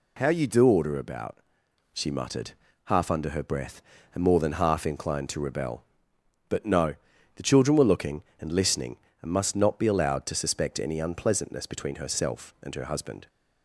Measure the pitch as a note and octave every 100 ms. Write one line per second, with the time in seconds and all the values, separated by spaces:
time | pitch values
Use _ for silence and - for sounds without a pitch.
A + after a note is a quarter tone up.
0 | _ - C3+ E3+ C3+ A#2 B2+ F#2 D2+ C#2
1 | A#1 B1 A1 - _ _ _ _ _ -
2 | D2+ C#2 B1 B1 A1+ - _ _ - F#2+
3 | E2+ E2 D2+ D2 C#2+ C#2+ C2+ - _ -
4 | _ - F2+ F2 D#2 D#2 E2 D#2 E2 D2
5 | E2 D2 C#2 D#2 C#2 C#2 B1+ A#1+ _ _
6 | _ _ _ _ _ F#2+ G#2+ F#2 D#2+ C#2+
7 | _ _ _ - - C3+ C3 D3+ B2 E2+
8 | D2+ D2+ - _ D#2+ F2 F2+ - B1 -
9 | _ _ D#2+ F#2 G2 G2+ G#2 - A2 G2
10 | D2 C#2 - D#2+ D#2 - D#2 - D2+ D#2+
11 | D#2+ E2+ A#2 G2+ - - - - C#2+ C#2
12 | C#2 - D2+ A#1 - _ - C#2 C2 D2+
13 | - G1+ - _ _ _